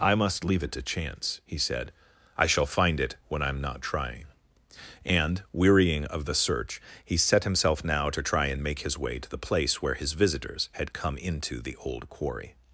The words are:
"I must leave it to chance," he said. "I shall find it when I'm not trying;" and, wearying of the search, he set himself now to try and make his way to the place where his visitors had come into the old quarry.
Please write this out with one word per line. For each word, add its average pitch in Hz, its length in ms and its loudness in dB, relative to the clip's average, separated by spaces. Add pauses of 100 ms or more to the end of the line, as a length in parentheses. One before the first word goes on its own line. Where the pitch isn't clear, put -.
"I 101 140 4
must 101 280 0
leave 90 200 2
it 71 80 -4
to 64 100 -6
chance," - 640 -6
he 76 140 -8
said. 62 320 -4 (440)
"I 82 120 4
shall 76 180 4
find 85 340 2
it 65 180 -2 (100)
when 76 160 -2
I'm 69 180 -2
not 65 220 -6
trying;" 62 420 -4 (800)
and, 87 380 2 (100)
wearying 90 520 6
of - 200 -6
the 87 80 -4
search, - 480 -2 (240)
he 87 120 0
set - 260 4
himself 85 400 2
now 73 260 0
to 73 140 -2
try 73 240 2
and 69 160 -2
make 73 160 -2
his - 180 -4
way 64 220 -4
to - 100 -12
the 65 80 -6
place - 420 0
where 73 140 0
his 71 200 -4
visitors 78 580 0
had - 220 -6
come 69 240 -4
into 76 420 -6
the 62 160 -10
old 64 320 -8
quarry. 60 480 -8 (180)